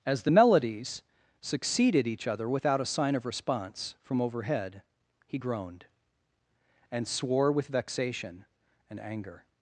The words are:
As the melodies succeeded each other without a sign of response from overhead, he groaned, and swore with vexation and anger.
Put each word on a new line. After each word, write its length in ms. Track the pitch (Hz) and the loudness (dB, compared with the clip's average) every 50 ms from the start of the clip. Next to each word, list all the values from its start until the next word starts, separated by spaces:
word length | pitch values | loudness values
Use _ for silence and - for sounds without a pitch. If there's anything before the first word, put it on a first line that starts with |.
| _ | _
As 180 | 131 139 120 - | -2 -2 0 2
the 80 | 151 | 6
melodies 720 | 160 202 233 240 202 156 123 113 110 104 127 - - - _ _ _ _ _ _ _ _ | 8 10 10 10 8 6 4 0 -6 -8 -10 -12 -12 -14 _ _ _ _ _ _ _ _
succeeded 640 | - - - 135 - - - - 247 254 190 143 117 | -8 -6 -6 -4 -4 -4 2 4 4 4 4 4 2
each 180 | 117 113 107 - | 2 -4 -4 -4
other 220 | 123 107 104 113 | -4 -4 -2 -2
without 320 | 117 131 135 - 147 135 135 | -2 -2 0 0 0 0 0
a 60 | 131 | 0
sign 300 | - - - 143 139 143 | -2 -2 0 0 0 0
of 100 | 127 117 | 0 -2
response 680 | 123 110 - - - 135 113 95 95 - - - - - _ | -4 -8 -6 -2 -2 -2 -2 -4 -8 -10 -12 -12 -12 -14 _
from 200 | _ - 135 123 | _ -2 -2 0
overhead, 600 | 123 120 117 117 107 107 151 117 98 95 95 98 _ _ _ _ _ _ _ _ _ | 0 -2 -4 -6 -4 -2 -2 -2 -4 -6 -10 -16 _ _ _ _ _ _ _ _ _
he 100 | _ - | _ -8
groaned, 500 | 135 123 127 120 107 95 87 87 90 - _ _ _ _ _ _ _ _ _ _ _ _ _ _ _ _ _ _ _ _ _ | -6 -4 -4 -4 -4 -6 -10 -12 -16 -20 _ _ _ _ _ _ _ _ _ _ _ _ _ _ _ _ _ _ _ _ _
and 160 | 120 120 120 | -6 -6 -6
swore 440 | - - - - 127 127 135 139 143 | -4 -6 -6 -2 0 2 2 2 2
with 160 | 147 147 135 | 2 0 -2
vexation 760 | - 135 127 113 - - - 127 123 120 - - 95 87 90 - _ _ _ _ _ _ _ _ _ | -2 -4 -4 -4 -4 -4 -4 -2 -2 -4 -8 -10 -12 -12 -16 -20 _ _ _ _ _ _ _ _ _
and 100 | 104 101 | -14 -12
anger. 480 | 107 107 110 107 98 95 85 87 _ _ _ _ | -10 -8 -8 -8 -8 -10 -14 -18 _ _ _ _